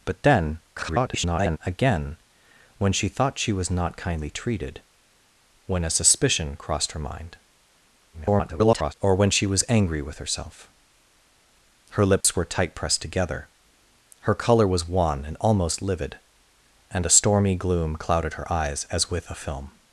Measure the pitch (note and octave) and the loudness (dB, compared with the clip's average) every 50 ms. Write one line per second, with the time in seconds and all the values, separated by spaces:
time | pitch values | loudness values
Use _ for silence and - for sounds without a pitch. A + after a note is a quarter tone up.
0 | _ - F2+ _ - D#3+ C#3 G#2 E2 D2+ D#2+ E2 _ _ _ - - - E2 A#2+ | _ -6 -8 _ 4 6 6 6 4 0 -4 -6 _ _ _ -10 -6 -2 0 0
1 | C3 - - - - F2 E2+ E2+ G2+ E2+ D#2+ - - F#2+ F2+ - C3 C3+ G#2+ D#2+ | 0 -2 -4 -4 -2 0 0 0 0 0 -2 -2 -4 -8 -2 0 2 2 2 0
2 | C#2+ C#2+ D2 _ _ _ _ _ _ _ _ _ - _ _ _ G2 G2 F#2+ - | -2 -6 -10 _ _ _ _ _ _ _ _ _ -20 _ _ _ 0 0 2 0
3 | - F#2+ - - B2+ E3 - - - - G#2 F#2 F2+ F2 F2+ F2+ F2 E2+ - - | -2 -2 0 0 0 0 0 -4 -4 -2 -2 -2 -2 -2 0 -2 -2 -2 -4 -6
4 | - F2+ E2+ D#2 D2+ D2+ - - - A#2+ A#2 F#2 C#2 C2 D2+ - _ _ _ _ | -6 -4 -4 -4 -6 -8 -10 -8 -6 -4 -4 -4 -6 -10 -10 -14 _ _ _ _
5 | _ _ _ _ _ _ _ _ _ _ _ _ _ - F#2+ F2+ E2 D#2+ - - | _ _ _ _ _ _ _ _ _ _ _ _ _ -4 -2 -2 -2 -2 -2 2
6 | - - - - D3+ C3 - - E2 C#2+ C#2+ - - - D#2+ D2 - - - D#2+ | 2 2 4 4 2 0 0 0 -4 -6 -8 -10 -6 -4 -4 -4 -4 -6 -6 -8
7 | D2 - - - E2 F2 - _ _ _ _ _ _ _ _ _ _ _ _ _ | -8 -8 -10 -12 -14 -16 -18 _ _ _ _ _ _ _ _ _ _ _ _ _
8 | _ _ _ D#2+ D#2 - G2+ G2+ - - E2 - G#2+ A2 A2+ - D#2 D2 - _ | _ _ _ -6 -2 0 2 2 0 -2 0 2 4 4 4 4 2 -4 -2 _
9 | - G2 F#2+ F#2 G2+ G2 - - G#2+ G2 G2 F#2+ - - A#2+ A2 G2+ E2+ D#2+ D2+ | 2 2 4 4 4 4 4 2 0 0 0 0 2 2 4 4 4 2 0 -4
10 | C#2 D2 D2 - - - - - D2 D2 - - - _ _ _ _ _ _ _ | -6 -8 -10 -10 -8 -8 -8 -8 -8 -14 -16 -20 -20 _ _ _ _ _ _ _
11 | _ _ _ _ _ _ _ _ _ _ _ _ _ _ _ _ _ _ - G#2+ | _ _ _ _ _ _ _ _ _ _ _ _ _ _ _ _ _ _ 0 2
12 | G#2 F#2+ G2 F2 - - - F#2 F2 - - - F#2 D#2+ - - - D#2 - - | 4 4 4 4 2 0 0 0 -4 -2 -2 -2 -2 -2 -4 -8 -4 -4 -4 -4
13 | - E2 - F#2+ F2+ D#2+ C2 C2 - _ _ _ _ _ _ _ _ _ _ _ | -4 -4 -2 -2 -2 -2 -4 -10 -10 _ _ _ _ _ _ _ _ _ _ _
14 | _ _ - _ - - G#2 - - - A#2+ A2+ G#2+ F#2+ F#2 F2 E2+ E2 F2 F#2+ | _ _ -20 _ -2 0 0 0 4 4 6 6 6 4 2 0 0 0 0 2
15 | F2 E2 - C#2 C#2+ D#2 D2 - - A2 A2 G2 F2 E2 - - - G2 F#2 - | 2 2 0 -2 -6 -8 -8 0 2 2 4 4 2 0 -2 -4 -2 -4 -4 -4
16 | C#2 - - - _ _ _ _ _ _ _ _ _ _ _ _ _ _ - F#2 | -4 -10 -10 -16 _ _ _ _ _ _ _ _ _ _ _ _ _ _ -4 -2
17 | F2 - - - - A2 G#2 G2+ G2+ G2 F#2 F2+ - F#2 F2+ E2+ D#2+ D#2 D#2 - | 0 4 4 4 4 4 4 4 4 2 0 0 0 0 0 0 0 -2 -4 -6
18 | - - F2 E2+ D#2+ D#2 - - D#2+ - F2 E2 D#2 D2 D2+ - - - - E2+ | -2 0 0 0 0 -2 -6 -8 -6 -4 -2 -2 -2 -2 -4 -6 -8 -6 -4 -4
19 | - - F2+ E2+ - - D#2+ - - - D2 C#2 C#2 C#2 _ _ _ _ | -2 -2 -4 -6 -6 -8 -16 -10 -8 -8 -8 -8 -10 -14 _ _ _ _